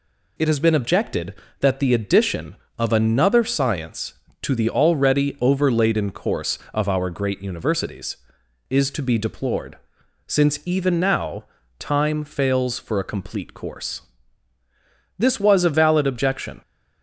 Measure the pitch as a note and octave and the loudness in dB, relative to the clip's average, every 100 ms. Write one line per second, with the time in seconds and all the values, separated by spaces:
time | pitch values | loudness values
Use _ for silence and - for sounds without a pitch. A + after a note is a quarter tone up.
0 | _ _ _ _ D#3 C#3+ E3 D#3 A#2+ F#3 | _ _ _ _ 0 2 2 2 2 0
1 | - F#2 E2+ - - _ C#3 C3 C3+ A#2+ | 0 -4 -6 -12 -20 _ 0 2 0 0
2 | G#2 F#3 A#3 E2 D#2+ - _ - A#2 A2 | 4 2 2 -6 -8 -18 _ -4 0 2
3 | A2 A#2 F3 A#3+ A3+ - B2+ F2 D#2+ - | 2 2 4 2 0 -2 0 -2 -6 -10
4 | - _ _ _ - A#2+ G#2+ A#2 D#3 D#3 | -10 _ _ _ -4 0 0 2 2 2
5 | C3+ C3+ C#3 - B2+ C#3 C#3+ A#2 A2+ G#2+ | 2 2 -2 0 0 2 2 4 2 2
6 | G2+ - A2 E2 - - - A2 G2+ F#2+ | -2 -4 -4 -2 -4 -8 -6 -4 0 0
7 | F2+ E2+ G2+ G2 G2 E2+ B2 E3 D2+ C#2 | -2 -2 -4 -4 -6 -4 -2 -2 -4 -8
8 | - - _ _ _ _ _ C3+ C3+ - | -10 -12 _ _ _ _ _ 0 0 -2
9 | B2 A2+ G#2 - C3+ G2 C2+ - _ _ | -2 0 -2 -4 -4 -4 -6 -18 _ _
10 | _ _ - - D3 C#3+ - F#3 F3+ F3 | _ _ -4 2 2 0 -4 -2 0 0
11 | F#3 D3 D#2+ F#2 - _ _ _ - C#3+ | 0 -2 -4 -8 -12 _ _ _ -2 0
12 | D3+ D3+ D3+ - C3+ C3 B2+ - - G#2 | 0 -2 -6 -2 0 0 -2 -6 -4 -4
13 | - G#2 - G#2+ - - E2 - - - | -2 -6 -6 -8 -8 -10 -10 -8 -10 -10
14 | _ _ _ _ _ _ _ _ _ _ | _ _ _ _ _ _ _ _ _ _
15 | _ - B3 - G3+ G3 F3 D3 D#3+ D#3 | _ 0 0 4 4 4 4 4 4 4
16 | C#3 B2 C3+ C3 - B1 _ _ _ _ | 0 0 -4 -4 -12 -14 _ _ _ _